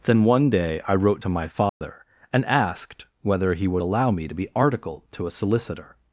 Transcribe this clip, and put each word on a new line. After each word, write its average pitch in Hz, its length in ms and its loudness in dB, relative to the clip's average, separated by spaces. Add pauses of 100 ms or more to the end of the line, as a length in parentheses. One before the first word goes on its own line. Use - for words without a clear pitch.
Then 113 180 4
one 123 260 4
day 85 380 0
I 98 80 2
wrote 98 260 2
to 98 80 -6
my 85 200 -2
father, - 580 -4 (260)
and 127 140 0
asked - 640 -4 (160)
whether 95 320 0
he 90 120 -2
would 90 160 0
allow 107 300 0
me 82 180 -2
to 78 60 -10
be 92 220 -6
articled 113 560 0
to 87 160 -6
a 82 40 -6
solicitor. - 640 -4 (160)